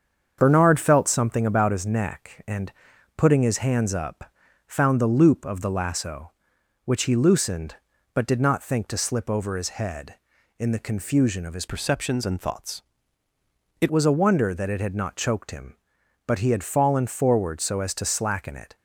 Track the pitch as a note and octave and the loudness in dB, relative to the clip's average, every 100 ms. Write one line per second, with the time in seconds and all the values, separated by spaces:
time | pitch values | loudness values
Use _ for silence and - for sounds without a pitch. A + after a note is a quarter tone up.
0 | _ _ _ _ C3 D3+ E3 D#3+ - D3 | _ _ _ _ 6 8 6 4 6 4
1 | - - A#2 A#2+ A2+ G#2+ G#2+ G2 G2+ A2+ | 4 0 0 0 2 2 2 0 -2 -2
2 | G2+ - - - - G2+ F#2+ _ _ _ | -2 -8 -20 -18 -8 -8 -8 _ _ _
3 | _ - D#3+ C#3+ A#2+ G2+ C3 B2 G#2+ F#2+ | _ 0 4 4 2 0 0 0 0 -2
4 | D2+ - - _ _ _ _ - C#3 C3 | -6 -10 -20 _ _ _ _ 0 2 2
5 | A#2 A#2+ E3 - - F#2+ G2+ F#2+ F2+ E2+ | 2 6 6 4 -2 -6 -4 -2 -4 -6
6 | E2+ D2 D#2 _ _ _ _ _ - B2 | -10 -12 -18 _ _ _ _ _ -4 -2
7 | - A#2+ D#3 G3 - E2+ D#2 - _ _ | 0 2 4 4 0 -6 -8 -14 _ _
8 | _ - A#2 B2 C#3 B2+ - B2 G2+ G#2+ | _ -4 -2 0 2 0 -2 -4 -4 -6
9 | - A#2+ G#2+ G#2+ G2+ F#2 F2+ - G#2 D2+ | -4 -4 -2 -4 -4 -6 -8 -6 -8 -8
10 | C#2 - _ _ _ _ A#2 A2+ - G#2+ | -14 -20 _ _ _ _ -4 -4 -4 -6
11 | - C#3+ B2+ F#2+ E2+ F2 - - - C#3 | 0 2 2 0 -8 -10 -8 -6 -4 -4
12 | - B2+ G#2 F#2 - - - - _ _ | -2 -4 -2 -2 -4 -8 -12 -16 _ _
13 | _ _ _ _ _ _ _ _ E3 D#3 | _ _ _ _ _ _ _ _ 0 2
14 | D3+ D3 G3 F3+ G#2 F2 G2 G2+ G#2 G2+ | 2 2 2 2 0 -2 -4 -2 -4 -4
15 | F#2+ - - A2 - D2 C2+ - _ _ | -6 -4 -4 -4 -6 -16 -16 -20 _ _
16 | _ _ - A2+ B2 A2+ - C#3+ C#3 C3+ | _ _ -6 -2 0 0 0 0 2 2
17 | B2 - C3 A#2 F2+ D#2+ - G2 F#2+ - | -2 0 2 2 0 -6 -4 -4 -4 -6
18 | G2 - A2 G2 - C2+ A1 - | -6 -4 -4 -6 -8 -16 -18 -20